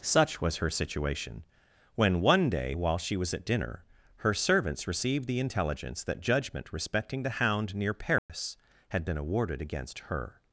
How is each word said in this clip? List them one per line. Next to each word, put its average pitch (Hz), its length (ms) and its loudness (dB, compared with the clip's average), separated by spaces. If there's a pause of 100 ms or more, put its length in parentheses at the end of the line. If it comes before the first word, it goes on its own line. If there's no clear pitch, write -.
Such - 400 4
was 82 160 2
her 82 120 0
situation, 73 720 -2 (520)
when 95 260 6
one 160 280 6
day, 69 260 0
while 85 240 2
she 101 200 -2
was 90 160 0
at - 120 -6
dinner, 92 380 -2 (340)
her 107 160 2
servants 117 540 0
received 127 400 -2
the 123 120 -2
intelligence 87 680 -2
that - 160 -4
judgment - 520 -2
respecting 110 500 -4
the 131 60 -2
hound 107 460 0
near 104 180 0
Paris - 640 -4 (320)
had 85 160 -2
been 82 120 0
awarded 80 440 -2
against 73 380 -6
her. - 420 -6 (120)